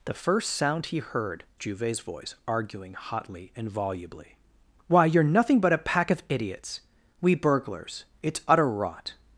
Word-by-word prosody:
The - - -5
first 210 +6 0
sound 150 +2 0
he 165 - -4
heard 155 - -5
Juve's 110 +2 -5
voice - - -11
arguing 105 -4 -5
hotly 90 -1 -9
and 115 -3 -8
volubly. 95 -4 -8 0.5
"Why, 175 -1 +8
you're 165 +1 +5
nothing 230 - +5
but 180 -2 +4
a 160 - +5
pack 175 +2 +1
of 180 -1 0
idiots! 115 -9 -5 0.4
We 180 0 +5
burglars! 140 -5 -1 0.2
It's 155 0 -3
utter 160 -3 +7
rot. 105 -3 -5
145 Hz, 155 wpm, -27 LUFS, 105-170 Hz, 0.5 s, Why